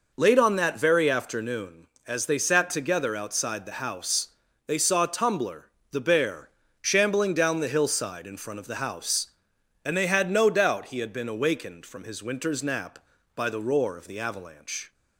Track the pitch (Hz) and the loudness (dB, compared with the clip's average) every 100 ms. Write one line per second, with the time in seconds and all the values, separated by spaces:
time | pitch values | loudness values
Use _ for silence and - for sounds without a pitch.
0 | _ - 170 254 226 190 170 131 156 170 | _ 2 6 8 6 4 0 2 4 6
1 | 151 131 - 117 113 120 95 82 85 _ | 4 2 -2 -6 -4 -6 -8 -14 -20 _
2 | - 120 - 147 - 180 175 160 139 180 | -8 -6 -2 0 4 2 2 -4 -2 -2
3 | 127 107 104 - 123 110 95 - 131 92 | -2 -4 -4 -4 -4 -6 -8 -8 -8 -6
4 | - - - _ _ _ - 151 - 175 | -4 -4 -4 _ _ _ -4 0 2 2
5 | 170 - 240 185 107 78 - _ _ 139 | 2 2 0 0 -4 -6 -20 _ _ -4
6 | 127 165 117 80 - _ _ _ - 196 | 4 4 2 -4 -16 _ _ _ 2 4
7 | 208 202 202 160 165 160 139 151 147 - | 4 2 2 2 2 2 0 2 2 0
8 | 107 87 95 98 - 104 104 110 131 87 | -4 -8 -12 -12 -10 -12 -8 -6 -6 -6
9 | - - - _ _ _ _ _ 147 175 | -2 -2 -4 _ _ _ _ _ -4 -2
10 | 180 196 180 202 220 196 190 101 - 127 | 2 2 2 4 4 6 2 0 -4 -6
11 | 110 123 117 110 147 147 104 87 - - | -4 -6 -6 0 0 0 -6 -14 -18 -16
12 | 95 101 104 131 160 139 139 127 87 - | -12 -10 -6 -4 -4 -2 -2 -4 -6 -16
13 | _ _ _ - 120 110 113 143 117 87 | _ _ _ -4 -4 -2 0 2 0 -4
14 | 87 98 117 104 87 76 78 - - _ | -12 -8 -6 -8 -14 -16 -10 -10 -10 _
15 | _ | _